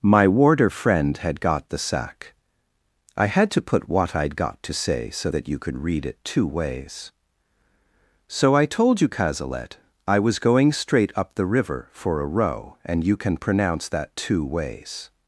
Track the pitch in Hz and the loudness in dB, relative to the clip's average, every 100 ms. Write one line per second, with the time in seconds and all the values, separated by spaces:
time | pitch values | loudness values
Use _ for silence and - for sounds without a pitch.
0 | 104 104 98 107 143 151 107 - 120 90 | 6 6 6 6 4 6 2 2 0 2
1 | 71 73 85 76 90 76 _ 80 - 69 | 2 -2 -4 -2 -2 -2 _ -8 -4 -6
2 | 58 - - _ _ _ _ _ _ _ | -6 -14 -20 _ _ _ _ _ _ _
3 | _ - 104 185 208 - - 101 - 92 | _ -2 0 2 2 0 0 -2 0 0
4 | 87 85 76 73 78 - - 78 - 67 | 0 -2 -4 -2 -6 -6 -10 -6 -2 -4
5 | 57 - 82 78 - 69 - 64 78 82 | -4 -6 -4 -4 -4 -6 -6 -6 -4 -4
6 | 67 - - - 82 78 76 64 67 - | -4 -10 -4 -2 -2 -2 -4 -6 -12 -16
7 | - _ _ _ _ _ _ _ _ _ | -18 _ _ _ _ _ _ _ _ _
8 | _ _ _ - 135 143 147 - 240 240 | _ _ _ 0 4 4 2 2 2 4
9 | 147 - 85 71 67 64 58 - _ _ | 0 0 -2 -2 -6 -8 -10 -18 _ _
10 | - 101 110 107 117 123 147 147 - 135 | 0 2 2 2 2 4 4 2 0 2
11 | 101 - 95 - 92 120 - 65 - - | 2 -2 -4 -4 0 0 -2 -8 -10 -6
12 | 95 78 73 92 98 57 - - - 85 | -4 -2 -2 0 -2 -2 -12 -16 -4 0
13 | 85 104 107 - - 98 98 82 - 80 | 2 0 0 -2 0 0 0 -2 -4 -6
14 | 73 - - 95 69 82 69 53 - - | -6 -10 -2 -2 -2 -4 -6 -10 -16 -16
15 | - _ | -18 _